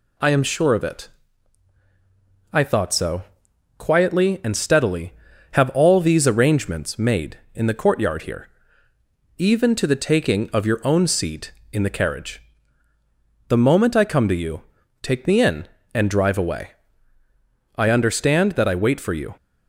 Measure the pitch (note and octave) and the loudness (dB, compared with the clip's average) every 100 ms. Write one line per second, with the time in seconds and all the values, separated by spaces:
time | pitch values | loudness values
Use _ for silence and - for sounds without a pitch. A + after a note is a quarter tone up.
0 | _ _ D3 C#3+ C3+ - D#3+ G#2+ - - | _ _ 0 2 0 0 2 2 -2 -10
1 | - _ _ _ _ _ _ _ _ _ | -20 _ _ _ _ _ _ _ _ _
2 | _ _ _ _ _ D#3+ C#3 A2+ F#2 - | _ _ _ _ _ -2 2 0 0 -2
3 | E2+ F2 - _ _ _ _ _ - D#3+ | -2 -4 -8 _ _ _ _ _ 0 2
4 | F3+ F3+ F#3+ F#3 A2 G#2 - D#3 G#2+ F2 | 2 2 0 -2 -6 -6 2 2 2 -4
5 | E2 - - - _ - C3 B2+ D#3+ F#3+ | -10 -16 -20 -20 _ 0 0 4 4 6
6 | E3 E3 C#3 G#2+ C3+ D3+ - E2 D2 - | 4 2 2 2 2 2 -2 -10 -10 -4
7 | A2+ G2+ D2 - _ - A2+ A2 G3+ F#3+ | -2 -2 -4 -14 _ -4 -4 0 0 0
8 | G2 D#2+ - - - _ _ _ _ _ | -2 -4 -10 -12 -14 _ _ _ _ _
9 | _ _ _ - F#3+ A3+ A#3+ A3+ D#3+ C3+ | _ _ _ -4 0 2 2 0 0 0
10 | - D#3 D#3 G2+ A2+ A2 G#2+ A2+ C3 D#3 | 0 0 2 -2 0 -2 0 -2 0 2
11 | F3+ - E2 D#2 - - - G#2+ G2 - | 2 -2 -4 -8 -14 -20 -8 -4 -2 -2
12 | F2+ C2+ - - _ _ _ _ _ _ | -4 -4 -12 -16 _ _ _ _ _ _
13 | _ _ _ _ _ A#2+ B2 F3 A#3+ A#3 | _ _ _ _ _ 2 4 4 4 2
14 | G#3 D3+ G#2 F2+ E2 D#2 - _ _ _ | 0 0 0 0 -4 -8 -14 _ _ _
15 | - C3 - G#3 A#3 D#2 - _ _ A2+ | -6 -4 0 2 2 -2 -12 _ _ -2
16 | G#2 G2+ F#2+ G2 E2+ C#2+ G1+ _ _ _ | 0 2 2 0 -4 -6 -10 _ _ _
17 | _ _ _ _ _ _ _ - A2 A#2+ | _ _ _ _ _ _ _ -2 2 2
18 | A2+ - C#3+ D3+ G3+ E3+ G#2 F2+ G#2+ C#3 | 0 0 0 2 0 0 -2 0 0 -2
19 | - D#2+ B1 - _ _ | -4 -6 -8 -14 _ _